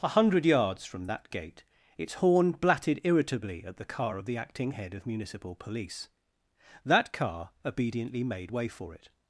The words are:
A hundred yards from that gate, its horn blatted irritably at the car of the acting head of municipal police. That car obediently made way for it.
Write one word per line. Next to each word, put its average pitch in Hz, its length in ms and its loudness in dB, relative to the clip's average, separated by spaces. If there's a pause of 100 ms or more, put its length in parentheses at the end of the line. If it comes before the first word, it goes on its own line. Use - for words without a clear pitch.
A 160 60 0
hundred 185 380 6
yards 117 360 4
from 90 260 -8
that - 220 -6
gate, 85 340 -10 (340)
its - 180 -6
horn 180 360 6
blatted 165 520 2
irritably 113 640 0
at 92 100 -12
the 104 100 -12
car 110 320 -4
of 98 100 -8
the 120 100 -4
acting 123 360 -6
head 98 220 -8
of 95 120 -10
municipal 107 500 -8
police. 107 520 -10 (760)
That - 280 2
car 85 380 -6 (140)
obediently 120 580 -4
made 95 300 -6
way 120 180 -4
for 85 260 -12
it. - 160 -20 (200)